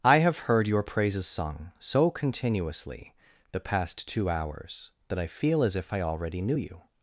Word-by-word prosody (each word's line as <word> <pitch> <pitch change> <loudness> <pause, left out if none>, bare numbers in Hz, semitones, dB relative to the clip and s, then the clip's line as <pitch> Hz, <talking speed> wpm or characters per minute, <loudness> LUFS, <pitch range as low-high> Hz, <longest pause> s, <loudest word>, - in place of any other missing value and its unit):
"I 145 - +10
have 165 -3 +3
heard 110 -2 +5
your 105 0 +3
praises 100 -3 0
sung 75 +3 -3
so 150 +6 +4
continuously 115 - -3 0.4
the - - -3
past - - -2
two 100 -5 0
hours 80 -3 -5 0.2
that 95 - -2
I 85 - -2
feel 150 - +1
as 105 -5 +3
if 95 +1 -5
I 100 - 0
already 85 +1 -3
knew 130 +10 +1
you." 95 - -5
100 Hz, 180 wpm, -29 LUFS, 85-120 Hz, 0.4 s, I